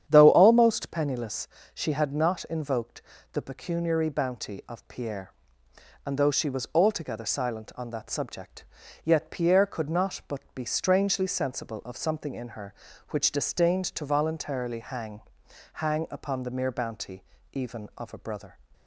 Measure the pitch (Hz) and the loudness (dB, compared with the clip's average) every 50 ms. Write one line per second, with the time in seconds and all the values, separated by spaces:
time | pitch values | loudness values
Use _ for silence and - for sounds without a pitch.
0 | _ _ 147 151 151 151 - 160 185 220 233 233 233 233 214 - - - - 165 | _ _ 10 10 10 12 10 10 8 8 8 8 6 6 4 0 -8 -6 -4 -4
1 | 151 143 131 120 117 107 - - - _ _ - - - _ - - 160 143 143 | -2 -2 -2 -4 -4 -6 -6 -8 -10 _ _ -20 -20 -20 _ -4 -4 -2 0 0
2 | 156 143 139 151 156 170 185 - - - 165 160 147 - 135 120 117 _ _ - | -2 -2 0 0 0 0 0 -2 -6 -6 -6 -6 -2 -2 -2 -2 -2 _ _ -20
3 | _ - - - - _ - 143 - - 135 - - - 170 170 170 170 165 160 | _ -20 -20 -20 -20 _ -6 -6 -6 -6 -12 -10 -6 -4 -4 -2 0 0 0 0
4 | 160 156 147 151 135 127 123 - - - 101 95 - - - - _ _ - - | 0 0 0 -2 -2 -2 -4 -8 -8 -8 -8 -10 -10 -12 -12 -12 _ _ -8 -6
5 | 120 113 107 98 95 - _ _ _ _ _ _ _ _ _ - - - - _ | -4 -4 -4 -6 -8 -10 _ _ _ _ _ _ _ _ _ -20 -20 -20 -20 _
6 | _ 139 139 131 143 147 139 - - 147 127 131 - - _ 160 185 220 208 - | _ -6 0 2 2 2 2 0 -2 -2 -4 -4 -6 0 _ 4 4 4 2 -2
7 | 147 - 117 104 113 - - - 127 123 117 110 110 - - - 123 120 113 110 | -8 -6 -6 -6 -4 -6 -4 -2 -2 -2 -2 -4 -8 -12 -10 -10 -8 -8 -8 -10
8 | - - - - 135 - - 95 90 _ _ - - - _ - - - - - | -8 -6 -6 -6 -6 -6 -6 -12 -14 _ _ -20 -20 -20 _ -20 -20 -20 -20 -8
9 | _ 160 165 151 - - - - 170 170 180 190 202 196 - - 147 143 160 175 | _ 2 2 2 2 -6 -6 0 2 4 4 4 4 2 -2 -6 -4 -2 0 -2
10 | 190 190 - - - _ 147 135 _ _ _ 131 127 - - - - 185 185 196 | -2 -2 -6 -12 -10 _ -10 -10 _ _ _ -10 -6 -4 -4 -2 2 2 2 4
11 | 202 202 - - 190 185 - - 170 131 - - - - 110 107 - 120 120 - | 4 0 0 -2 -2 -4 -2 -2 -2 -4 -4 -8 -8 -8 -10 -8 -8 -10 -10 -4
12 | - 160 160 151 - 147 113 101 123 117 - 110 101 101 _ - - - - - | -4 -4 -4 -2 -6 -8 -8 -6 -10 -10 -10 -10 -12 -12 _ -18 -20 -20 -20 -20
13 | _ _ - 147 - - - 143 - - - - 170 170 180 190 180 - _ - | _ _ -4 -2 -2 0 -2 -2 -4 -2 0 2 2 2 2 0 -2 -6 _ -8
14 | 156 131 147 147 156 160 160 156 - - 139 127 123 120 117 113 - - 135 120 | -2 0 0 2 2 0 -2 -4 -6 -6 -4 -4 -4 -4 -6 -8 -8 -8 -8 -6
15 | 113 107 104 107 - - _ _ _ _ - - - - _ - 160 156 151 156 | -6 -8 -10 -14 -16 -20 _ _ _ _ -20 -20 -20 -18 _ -4 -2 -2 0 -2
16 | 160 - - 131 - - 135 131 127 123 123 127 131 131 123 127 120 117 110 - | -4 -6 -8 -10 -6 -6 -4 -4 -4 -4 -4 -2 -4 -2 -2 -4 -6 -6 -6 -10
17 | - - 95 95 _ _ - _ _ _ _ 139 127 120 - 113 107 - _ - | -12 -12 -12 -14 _ _ -20 _ _ _ _ -6 -6 -4 -6 -10 -10 -10 _ -12
18 | 120 - - - _ 113 107 104 - 95 - - - _ - _ _ | -10 -10 -10 -10 _ -8 -8 -8 -8 -14 -20 -20 -20 _ -20 _ _